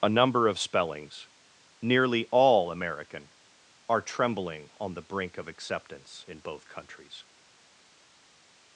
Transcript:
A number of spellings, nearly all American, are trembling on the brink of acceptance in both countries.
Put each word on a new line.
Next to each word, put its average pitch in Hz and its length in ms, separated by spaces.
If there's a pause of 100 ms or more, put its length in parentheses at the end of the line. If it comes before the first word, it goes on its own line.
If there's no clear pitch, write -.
A 104 60
number 120 380
of 101 100
spellings, 76 720 (500)
nearly 120 520
all 120 400
American, 78 640 (560)
are 113 120
trembling 95 800
on 98 140
the 85 80
brink 92 360
of 80 120
acceptance - 760
in 80 140
both 76 300
countries. - 560 (1500)